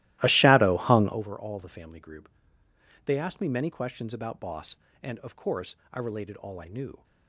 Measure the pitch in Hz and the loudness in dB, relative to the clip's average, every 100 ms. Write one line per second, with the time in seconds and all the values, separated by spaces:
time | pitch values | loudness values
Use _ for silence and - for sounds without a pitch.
0 | _ _ - - 139 135 101 87 - 117 | _ _ 2 6 8 8 6 2 6 6
1 | 101 110 104 98 107 101 90 - 82 82 | 6 -2 -8 -10 -10 -12 -14 -18 -18 -20
2 | 78 78 76 _ _ _ _ _ _ _ | -16 -18 -18 _ _ _ _ _ _ _
3 | - 139 175 - 180 123 160 - 127 - | -4 -2 -4 -6 -4 -2 -4 -4 -8 -6
4 | 113 113 113 - 92 78 - - _ _ | -10 -8 -10 -8 -10 -6 -8 -10 _ _
5 | 135 113 120 - 202 110 90 - _ 131 | -12 -12 -14 -10 -6 -6 -8 -16 _ -8
6 | 120 107 101 101 - 92 82 113 135 - | -6 -8 -10 -12 -12 -14 -12 -10 -12 -14
7 | _ _ | _ _